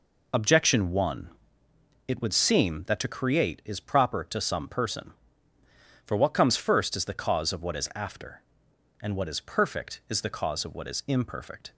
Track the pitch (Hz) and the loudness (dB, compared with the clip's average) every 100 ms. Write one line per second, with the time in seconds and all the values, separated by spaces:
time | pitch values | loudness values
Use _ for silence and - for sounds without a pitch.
0 | _ _ _ 127 107 160 - 120 92 92 | _ _ _ 0 4 6 6 4 2 2
1 | 87 62 50 - _ _ _ _ _ _ | 0 -2 -10 -18 _ _ _ _ _ _
2 | - 123 113 - - 220 98 78 92 107 | -6 -2 0 0 4 4 4 0 -2 -2
3 | - - 127 151 101 73 - 101 - 143 | -2 -2 0 2 2 -2 -8 -10 2 2
4 | 123 98 78 107 - 87 - - 117 - | 4 0 -4 -4 -2 -4 -4 -4 -4 -4
5 | - - _ _ _ _ _ _ _ - | -12 -20 _ _ _ _ _ _ _ -20
6 | - 104 147 - 143 - - 156 - 98 | -2 2 2 6 4 4 2 2 2 -4
7 | - - - 85 80 87 85 76 - - | -6 -4 0 0 0 -4 -4 -4 -6 -6
8 | 101 - - - _ _ _ _ _ _ | -8 -8 -16 -18 _ _ _ _ _ _
9 | 107 98 87 71 - - 202 76 - - | -4 -2 -2 -6 -4 0 0 -2 -8 -16
10 | _ 107 - - 85 76 82 80 - - | _ -4 -4 -2 -2 -2 -6 -6 -8 -8
11 | - 131 117 - - - - | -2 0 0 -8 -12 -16 -16